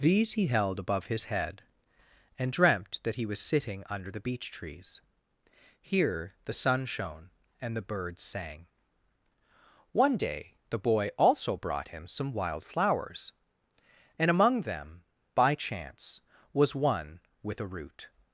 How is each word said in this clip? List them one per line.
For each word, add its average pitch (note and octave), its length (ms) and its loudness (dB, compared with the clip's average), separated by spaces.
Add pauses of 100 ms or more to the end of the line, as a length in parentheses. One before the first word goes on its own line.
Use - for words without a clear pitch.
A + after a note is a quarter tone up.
These G3 320 4
he G3+ 140 2
held G2+ 320 0
above F#2+ 260 -2
his A2+ 200 0
head, F2 360 -4 (760)
and B2+ 140 -2
dreamt B2+ 520 2
that A2+ 120 0
he A#2+ 100 -2
was G#2 140 0
sitting G2+ 500 0
under G2 220 -6
the G#2 80 -8
beech B2 320 -6
trees - 480 -10 (800)
here G2+ 540 0 (100)
the A2 80 -2
sun C3 320 2
shone F2 460 -8 (280)
and A#2 160 -4
the G#2+ 60 -2
birds F2+ 400 -6
sang. E2 440 -4 (1300)
One B3 260 4
day D2+ 360 -4 (160)
the A#2 80 -2
boy G#2+ 400 2
also D3 380 4
brought D2+ 320 -4
him E2 180 -12
some C3+ 260 -4
wild E2+ 320 -2
flowers, - 680 -2 (840)
and D#3+ 120 2
among G#3 320 4
them, E2 400 -8 (320)
by B2+ 200 6
chance, - 640 -6 (340)
was C#3+ 220 4
one F2+ 440 -2 (220)
with G#2 180 -6
a G#2+ 60 -4
root. F2 440 -10 (240)